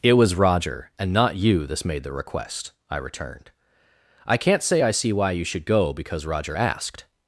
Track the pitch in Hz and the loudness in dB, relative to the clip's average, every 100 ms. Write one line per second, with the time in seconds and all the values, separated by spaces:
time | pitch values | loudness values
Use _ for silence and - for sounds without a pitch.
0 | 120 123 110 90 95 87 80 64 - - | 6 6 6 4 4 4 -2 -8 -14 -6
1 | 95 98 117 92 107 92 71 - 90 73 | 0 2 2 2 2 2 0 -4 -4 -6
2 | 67 69 - - - - - _ _ 73 | -6 -8 -6 -8 -8 -12 -14 _ _ -8
3 | 65 - 69 - - _ _ _ _ _ | -8 -10 -12 -12 -20 _ _ _ _ _
4 | _ _ - 123 180 196 - 165 123 107 | _ _ -2 2 2 2 2 2 2 2
5 | 117 101 98 90 85 90 78 110 80 71 | 0 0 0 0 -4 -6 0 2 2 -4
6 | 78 80 76 76 78 78 117 - - - | -8 -8 -4 -4 -4 -2 -2 -4 -10 -12
7 | _ _ | _ _